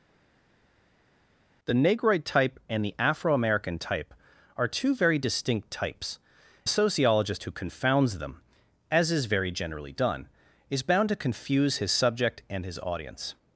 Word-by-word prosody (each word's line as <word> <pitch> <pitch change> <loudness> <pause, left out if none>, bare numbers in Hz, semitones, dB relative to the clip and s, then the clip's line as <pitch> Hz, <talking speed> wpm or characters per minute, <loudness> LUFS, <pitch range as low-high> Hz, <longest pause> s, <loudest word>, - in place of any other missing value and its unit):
The - - 0
negroid 195 - +3
type 135 -2 +2
and 110 -2 -2
the 100 - -5
Afro 155 0 +2
American 105 -8 0
type - - -5 0.4
are - - +1
two 275 +1 0
very 165 - +4
distinct 120 -3 -1
types, - - -5 0.5
the - - +3
sociologist 115 - +3
who - - -8
confounds 130 -5 +1
them, 70 -3 -11 0.5
as 165 +1 +4
is 150 -7 +1
very 95 -3 0
generally 80 -6 -7
done, - - -2 0.4
is 135 -1 0
bound 185 +9 +3
to 210 - +1
confuse 140 - 0
his 100 -3 0
subject 120 -1 +2
and 95 -2 -6
his 90 -3 -8
audience. 85 -7 -7
125 Hz, 140 wpm, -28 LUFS, 100-155 Hz, 0.5 s, very